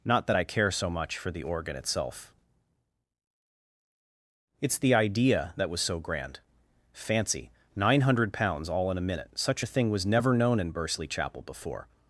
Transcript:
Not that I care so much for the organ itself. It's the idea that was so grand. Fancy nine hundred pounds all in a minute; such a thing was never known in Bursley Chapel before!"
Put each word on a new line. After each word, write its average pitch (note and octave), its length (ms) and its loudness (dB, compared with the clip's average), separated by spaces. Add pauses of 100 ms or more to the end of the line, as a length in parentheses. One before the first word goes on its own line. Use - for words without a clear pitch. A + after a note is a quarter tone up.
Not A#2 240 2
that G#2+ 100 2
I F2+ 80 2
care G2+ 280 0
so F#2 180 -2
much E2 280 -4
for F#2 140 -6
the E2 120 -8
organ D#2 320 -6
itself. - 580 -6 (2250)
It's C#3 160 -2
the B2+ 160 4
idea G#2+ 640 2
that F#2 140 -2
was E2+ 120 -4
so F2 180 -2
grand. C#2+ 400 -6 (520)
Fancy G2+ 600 -2 (240)
nine A2+ 260 4
hundred A#2 320 2
pounds E2 340 -2
all F#2 220 0
in F#2 80 -2
a F2+ 40 -2
minute; F2+ 340 -4
such - 280 -2
a B2+ 40 -2
thing A#2+ 240 0
was G2 160 0
never A#2+ 280 4
known A#2+ 260 4
in E2+ 120 -2
Bursley D#2+ 340 -4
Chapel C2+ 360 -4
before!" - 460 -10 (220)